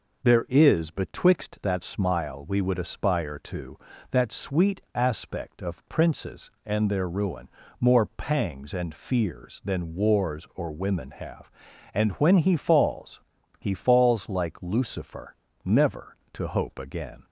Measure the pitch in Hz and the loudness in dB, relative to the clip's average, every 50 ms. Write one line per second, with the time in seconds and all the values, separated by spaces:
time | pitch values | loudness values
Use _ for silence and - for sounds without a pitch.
0 | _ _ _ _ - 123 120 117 - - 127 139 160 143 104 82 82 80 _ - | _ _ _ _ 4 4 4 4 2 2 4 6 6 6 6 4 0 -4 _ -4
1 | 95 - - - - - 180 - - - - - - 101 90 92 - - - - | -4 -4 -4 2 4 4 4 4 -2 -18 -16 -4 -2 -2 -2 -2 -4 -8 -4 0
2 | 95 92 90 85 80 73 67 69 71 80 95 101 95 95 92 85 87 - - - | 0 2 2 0 0 -4 -8 -10 -6 -2 -2 0 0 0 -2 -2 -4 -8 -6 -2
3 | - 101 90 87 80 73 76 73 _ - 90 80 67 65 76 - - - - - | 0 0 2 2 -2 -4 -8 -10 _ -8 -8 -8 -8 -10 -14 -18 -20 -20 -20 -20
4 | - - - 127 123 113 - - - - 135 151 190 202 190 - _ _ _ 120 | -12 -2 0 0 0 0 -6 -14 -10 -2 0 2 2 2 0 -6 _ _ _ -2
5 | 123 127 120 - - _ - 76 62 - _ - 98 87 85 _ _ _ - - | 0 0 -2 -4 -8 _ -8 -8 -8 -10 _ -8 -8 -8 -8 _ _ _ 0 2
6 | 165 170 - - - - - - - - _ _ _ 107 104 107 107 101 101 95 | 2 2 0 -2 -8 -12 -14 -14 -20 -20 _ _ _ -4 0 0 2 2 2 0
7 | 92 87 85 98 104 95 73 60 64 - _ - - - - _ 120 123 127 120 | -2 -2 -2 -2 -2 -2 -4 -8 -12 -18 _ -20 -20 -20 -6 _ 2 4 4 4
8 | 107 - _ - - - 147 147 113 85 69 67 69 73 - 90 87 82 78 - | 4 2 _ -12 -4 -2 -2 -2 -2 -4 -6 -10 -12 -8 -6 -4 -4 -6 -8 -12
9 | - - 131 120 110 92 69 58 - - - - _ 95 95 90 87 82 80 87 | -6 -2 0 2 2 0 -2 -8 -16 -20 -20 -10 _ -4 -4 -2 -4 -6 -4 0
10 | 104 110 107 101 95 82 76 78 - _ _ - 85 82 78 78 95 101 101 85 | 2 2 4 2 2 -2 -4 -8 -12 _ _ -8 -8 -6 -6 -4 -2 -2 -2 -2
11 | 69 67 - - - 71 60 - - _ _ _ - - - - - - - 101 | -4 -8 -12 -12 -12 -12 -12 -16 -20 _ _ _ -20 -20 -20 -20 -20 -8 -2 -2
12 | 110 107 - - 147 165 202 180 143 190 180 151 - - 165 147 117 80 57 - | -2 -2 0 0 2 4 4 4 4 2 0 0 2 2 4 4 4 2 -2 -6
13 | - - - - _ _ _ _ _ _ _ _ - 104 95 - - - 123 123 | -14 -18 -20 -20 _ _ _ _ _ _ _ _ -4 -4 -4 0 4 4 6 6
14 | 127 123 120 104 - - 98 90 87 87 - - 95 87 95 120 127 - - 82 | 6 4 2 0 -2 -4 -2 -2 -2 -2 -4 -8 -6 -2 -2 -2 -2 -2 -6 -12
15 | 73 - - - 58 - _ _ _ _ _ _ _ 90 104 135 151 131 - - | -12 -10 -14 -14 -14 -16 _ _ _ _ _ _ _ 2 4 4 4 2 -2 -6
16 | - - - _ _ _ - - 87 78 78 - 76 62 _ - 67 67 - 85 | -16 -16 -20 _ _ _ -6 -6 -6 -2 0 -2 -2 -2 _ -10 -10 -8 -6 -8
17 | 76 62 57 64 - _ | -8 -8 -12 -18 -20 _